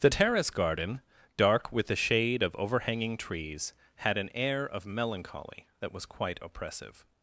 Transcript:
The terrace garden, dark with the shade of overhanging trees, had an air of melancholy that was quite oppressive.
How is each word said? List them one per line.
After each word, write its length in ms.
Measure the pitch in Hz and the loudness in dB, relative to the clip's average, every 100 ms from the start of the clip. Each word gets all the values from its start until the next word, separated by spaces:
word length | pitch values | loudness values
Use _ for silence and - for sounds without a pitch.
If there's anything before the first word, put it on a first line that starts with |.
The 80 | 147 | 6
terrace 420 | - 208 233 160 | 6 4 4 0
garden, 520 | - 85 80 87 131 _ _ _ | 2 0 0 -4 -6 _ _ _
dark 380 | - 101 113 - | 4 6 6 2
with 140 | 117 - | -2 0
the 100 | 101 | 0
shade 440 | - 113 117 120 | 2 2 2 2
of 140 | 92 | 0
overhanging 640 | - 101 123 - 113 113 113 | 0 0 0 0 -2 -2 -4
trees, 560 | - 85 78 76 - _ _ - | -6 -6 -6 -6 -8 _ _ -2
had 200 | 107 101 | 0 0
an 120 | 98 | -2
air 320 | - 131 139 | -4 -2 -2
of 200 | 143 98 | -4 -6
melancholy 840 | 98 107 117 98 - 71 - - _ _ | -6 -2 -2 -4 -8 -12 -12 -16 _ _
that 100 | 101 | -8
was 140 | 95 | -8
quite 340 | - - 95 87 | -12 -4 -4 -4
oppressive. 640 | 87 - 80 - 50 - _ _ | -10 -10 -10 -10 -14 -18 _ _